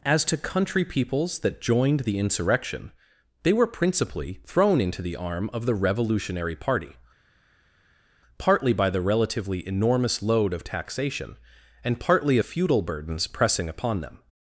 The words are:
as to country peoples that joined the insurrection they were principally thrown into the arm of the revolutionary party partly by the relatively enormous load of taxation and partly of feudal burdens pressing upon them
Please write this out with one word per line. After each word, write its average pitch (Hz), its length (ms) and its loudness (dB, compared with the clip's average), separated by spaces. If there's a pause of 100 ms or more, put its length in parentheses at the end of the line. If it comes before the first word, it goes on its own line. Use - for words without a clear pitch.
as 151 220 2
to 156 120 0
country 185 460 -2
peoples 139 560 -2
that - 220 -2
joined 135 400 2
the 107 160 0
insurrection 101 760 -2 (520)
they 175 100 4
were 226 140 4
principally 92 760 -2
thrown 185 380 4
into 90 200 -2
the 87 140 -6
arm 87 380 -4
of 117 120 -6
the 120 100 2
revolutionary 95 800 0
party - 420 -4 (1400)
partly 139 340 4
by 98 180 2
the 92 100 0
relatively 98 680 0
enormous 110 560 0
load 107 300 2
of 85 100 -6
taxation - 760 -8 (460)
and 120 180 -2
partly 147 380 4
of 107 80 4
feudal 160 380 2
burdens 80 460 -6
pressing 92 420 0
upon 104 320 -4
them - 200 -12 (200)